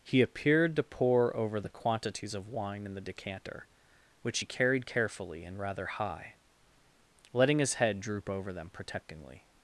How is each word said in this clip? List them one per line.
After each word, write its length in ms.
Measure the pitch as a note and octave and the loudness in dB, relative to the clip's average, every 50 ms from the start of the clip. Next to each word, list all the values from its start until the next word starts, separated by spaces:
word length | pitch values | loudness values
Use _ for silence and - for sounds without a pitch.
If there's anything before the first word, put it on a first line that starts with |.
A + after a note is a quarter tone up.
| _ | _
He 180 | - - C3 | 4 6 6
appeared 540 | A#2+ - _ - - D3 D3+ D#3+ E3 E3+ D#3+ | 6 6 _ 0 4 4 6 6 4 4 2
to 80 | D3+ C#3 | -2 -2
pore 520 | - - - C3 B2 B2 B2 A#2+ A#2+ - | -4 -2 0 2 4 6 6 4 4 2
over 240 | A#2 A2+ G#2+ G#2+ G#2+ | 0 -2 -2 -2 -4
the 100 | G2+ - | -4 -6
quantities 640 | - - - A#2 A2+ A2 - A2 F#2+ - - G#2 G#2+ | -10 -4 0 0 0 0 -2 -6 -6 -6 -8 -8 -8
of 160 | G2 F#2 A2 | -8 -8 -6
wine 360 | B2+ A#2 G2+ G2+ G2+ G2+ G#2 | -6 -6 -4 -4 -6 -8 -8
in 100 | G2+ G2 | -8 -8
the 60 | G2 | -8
decanter, 680 | F#2+ F#2+ F#2 - - G2+ F#2+ F#2 _ - - - - _ _ _ _ _ _ _ _ _ _ _ | -8 -8 -10 -8 -8 -8 -8 -8 _ -12 -12 -12 -16 _ _ _ _ _ _ _ _ _ _ _
which 180 | - A#2+ - | -6 -4 -2
he 80 | - G#2 | -2 -4
carried 420 | - - - B2+ B2+ C3+ C3 B2 | -4 0 2 4 4 4 2 -2
carefully 580 | - - B2 A2+ G#2 - - G2 F2+ D#2 E2 | -2 0 0 0 0 -2 -8 -10 -8 -8 -10
and 160 | F2 F2 F#2 G2+ | -10 -10 -8 -6
rather 280 | G2 G2 G2 G2 F#2 | -4 -4 -4 -4 -4
high, 480 | F2 - - A2 G2 D#2+ E2+ - - - _ _ _ _ _ _ _ _ _ _ _ _ _ _ _ _ _ - - - | -6 -2 -2 -2 -4 -4 -8 -10 -16 -18 _ _ _ _ _ _ _ _ _ _ _ _ _ _ _ _ _ -20 -4 4
letting 260 | A#2+ B2+ C3+ D3 D3+ | 6 6 6 8 4
his 160 | C#3+ B2 - | 4 2 4
head 240 | - B2 A2 G2+ G2 | 4 2 2 2 0
droop 300 | G2 G#2+ G#2 G2+ - - | -2 -4 -4 -4 -4 -4
over 220 | G2 G2 F#2+ G2+ F2+ | -4 -4 -4 -6 -8
them 160 | F2 D#2+ F#2 | -8 -10 -10
protectingly. 720 | - - G2+ - - G2 - - E2 D#2 D2 C2 C2 F2 _ _ _ _ | -12 -12 -10 -8 -8 -8 -8 -10 -16 -14 -14 -16 -18 -20 _ _ _ _